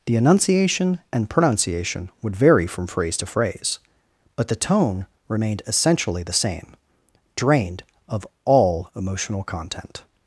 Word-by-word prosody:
The 120 - 0
enunciation 185 +5 +4
and 110 -4 -2
pronunciation 95 - 0
would 110 -4 -5
vary 135 - +6
from 90 0 -7
phrase 85 -2 -3
to - - -3
phrase, - - -2 0.6
but - - -2
the 115 - -1
tone 110 - +1 0.2
remained 110 -1 -3
essentially 110 - +2
the 85 - -11
same, - - -1 0.6
drained 120 -10 +1 0.2
of 105 -4 -6 0.2
all 115 -12 +4
emotional 95 +1 -5
content. - - -10
110 Hz, 130 wpm, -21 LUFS, 95-150 Hz, 0.6 s, vary